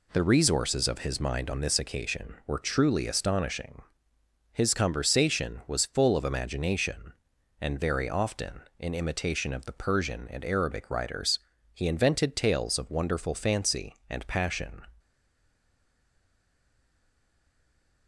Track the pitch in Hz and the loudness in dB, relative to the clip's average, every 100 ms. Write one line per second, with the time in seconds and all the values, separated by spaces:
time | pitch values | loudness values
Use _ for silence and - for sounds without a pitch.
0 | _ - 87 135 151 73 62 67 64 60 | _ 2 6 6 6 2 0 0 -2 -2
1 | 71 64 71 62 64 67 71 - - 67 | -4 -2 0 0 -2 -2 0 0 -2 -6
2 | - - - - - 73 - - 147 92 | -6 -6 -10 -14 -6 -4 0 4 4 4
3 | 58 - 98 95 - - - - - _ | 0 0 0 0 0 -4 -10 -16 -20 _
4 | _ _ _ _ _ - 117 - 98 73 | _ _ _ _ _ 0 0 4 2 2
5 | 71 127 151 - 60 64 - 71 - - | 4 4 4 2 -4 -8 -6 -2 0 4
6 | 135 85 67 65 62 69 80 196 - - | 4 4 2 -2 -4 -2 0 0 -2 -6
7 | - - _ _ _ _ 76 67 80 67 | -16 -20 _ _ _ _ -4 -2 0 0
8 | 64 90 - - 50 - - _ 87 85 | 0 0 -2 -4 -10 -10 -20 _ -6 -2
9 | 82 78 87 78 - 65 - - - 98 | -2 -2 -2 -2 -2 -6 -8 -6 0 0
10 | 78 60 60 64 - 131 82 - - 62 | 0 -6 -8 -8 0 0 0 -2 -4 -4
11 | 62 - - - _ _ _ - 85 82 | -4 -4 0 -2 _ _ _ -2 0 4
12 | 127 156 147 - 117 73 58 - 69 78 | 4 4 0 2 2 2 0 -4 -2 -2
13 | 85 85 - 76 107 104 95 - 50 - | 0 0 -2 -2 0 0 0 -2 -6 -16
14 | _ 64 - - 90 - - - - - | _ -8 -4 -2 -2 -2 -8 -10 -18 -20
15 | _ _ _ _ _ _ _ _ _ _ | _ _ _ _ _ _ _ _ _ _
16 | _ _ _ _ _ _ _ _ _ _ | _ _ _ _ _ _ _ _ _ _
17 | _ _ _ _ _ _ _ _ _ _ | _ _ _ _ _ _ _ _ _ _